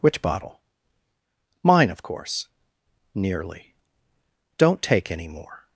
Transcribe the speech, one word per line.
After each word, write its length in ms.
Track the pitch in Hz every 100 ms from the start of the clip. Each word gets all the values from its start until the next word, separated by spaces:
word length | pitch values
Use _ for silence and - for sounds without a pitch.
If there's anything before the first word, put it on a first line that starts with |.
"Which 180 | 151 -
bottle?" 420 | - - - _ _ _ _ _ _ _ _ _ _ _
"Mine, 300 | 175 175 113
of 100 | 87
course." 460 | - - - - - _ _ _ _ _ _
"Nearly." 640 | 104 98 87 85 82 _ _ _ _ _ _ _ _ _ -
"Don't 240 | 160 185
take 300 | - 107 -
any 160 | 82 85
more. 400 | 78 - - _